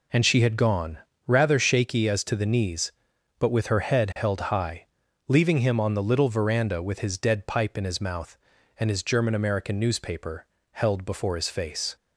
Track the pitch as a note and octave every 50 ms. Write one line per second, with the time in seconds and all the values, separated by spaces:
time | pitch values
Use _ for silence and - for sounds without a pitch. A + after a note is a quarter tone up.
0 | _ _ - A#2+ A#2 - - A#2+ A#2 A#2+ A2 A2 B2+ A2+ G2+ F2+ E2 D#2+ D#2+ -
1 | - _ _ _ _ - B2 B2+ D3+ D3+ D3+ C3 - - - B2 B2+ - - A#2
2 | A2 G#2+ G2+ G2 - - A#2 G2+ G#2 G#2 A#2 B2 A2 F#2 E2+ E2 - - _ _
3 | _ _ _ _ _ _ _ _ - A#2 A#2+ A2+ - - A2+ G#2 - - C#3 B2+
4 | A2 G2 - - - G#2+ G2 F#2+ - - G#2+ G2 F2+ E2 E2 - - _ _ _
5 | _ _ _ _ _ - C3 D#3 E3+ E3+ E3 C#3+ A#2+ C3 A#2+ A2+ G#2+ G#2+ G#2 G#2
6 | G2+ G#2 B2 C3+ C#3+ B2+ G#2+ A2+ G#2 G#2+ A2 A#2 A#2 G#2 F2+ E2+ F2 G2 F#2+ -
7 | - G2+ F2+ - - A#2 A2+ G#2 - - - A#2+ A2 G#2+ _ G#2+ G2 F#2 F2 -
8 | G#2 F#2 F2+ E2+ D2+ - - _ _ _ _ _ _ _ _ - A2+ G#2+ G#2 F#2
9 | - - B2+ A#2 A#2 A2+ A2 G#2 G#2 G#2 G2+ G2 - - G2+ G2+ A2+ A#2+ A2+ -
10 | - - E2+ E2 - E2 D#2+ D#2+ - _ _ _ _ _ _ - - A2 G2+ F#2+
11 | F#2+ - F#2+ - - G2 F2 E2+ - - - G2+ F2 D#2 - - - - - _
12 | _ _ _